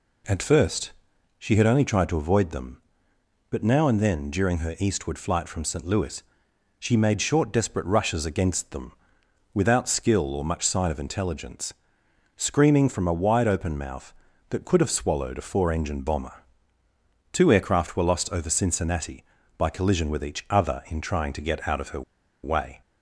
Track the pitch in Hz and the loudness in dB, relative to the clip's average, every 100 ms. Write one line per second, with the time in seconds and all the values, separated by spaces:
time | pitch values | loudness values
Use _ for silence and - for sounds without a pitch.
0 | _ _ - 98 - 151 87 - - - | _ _ -4 -4 4 4 4 -2 -10 -16
1 | _ _ _ _ - 104 110 131 131 101 | _ _ _ _ 2 4 6 4 2 2
2 | 85 82 73 101 87 76 64 65 _ _ | 2 0 2 2 2 -4 -10 -16 _ _
3 | _ _ _ _ _ 113 107 139 156 107 | _ _ _ _ _ -2 2 4 4 2
4 | 107 80 71 82 95 87 82 82 98 - | 2 0 -4 -2 0 0 -4 -2 -2 -2
5 | - 78 - 87 - - 80 85 85 104 | -8 -8 -2 -4 -4 -8 -8 -8 -2 -2
6 | 69 - _ _ _ _ _ _ - 120 | -2 -8 _ _ _ _ _ _ 0 2
7 | 107 98 - 151 113 113 107 98 - 107 | 4 2 0 0 0 -2 -2 -6 0 0
8 | - 82 80 78 92 87 - 73 62 _ | 0 -4 -4 0 0 0 -6 -12 -12 _
9 | _ _ _ _ _ 104 98 123 120 - | _ _ _ _ _ 0 4 2 2 -2
10 | - 107 71 69 76 87 - 95 90 73 | 2 2 2 -4 -4 -2 -2 0 -2 -2
11 | 71 - 92 80 60 - - - _ _ | -6 -4 -4 -6 -10 -12 -12 -12 _ _
12 | _ _ _ _ - - 147 143 135 - | _ _ _ _ -2 4 6 6 4 2
13 | 87 85 98 117 113 95 87 73 69 65 | -2 0 2 2 2 0 -2 -6 -8 -10
14 | - - _ _ _ 110 - 175 131 - | -16 -20 _ _ _ -8 0 2 2 0
15 | - 76 65 62 - 101 87 82 73 71 | -2 -2 -4 -8 -4 0 2 0 -2 -4
16 | 69 76 65 - _ _ _ _ _ _ | -2 -2 -4 -16 _ _ _ _ _ _
17 | _ _ _ - 180 101 - 92 85 - | _ _ _ 2 6 6 4 0 0 0
18 | 87 87 - 90 78 - 95 - 85 85 | 0 0 -2 -6 -4 -2 0 0 -2 -2
19 | - 67 _ _ _ - 82 - 95 90 | -6 -14 _ _ _ -2 -2 0 0 2
20 | 78 76 71 - _ 101 80 65 - 80 | 0 -4 -6 -10 _ 0 0 -6 -6 -8
21 | - 87 73 69 76 76 - 71 71 73 | -4 -2 -2 -4 -4 -4 -2 -4 -4 -10
22 | 64 _ _ _ 69 78 65 67 _ _ | -12 _ _ _ -2 -2 -2 -14 _ _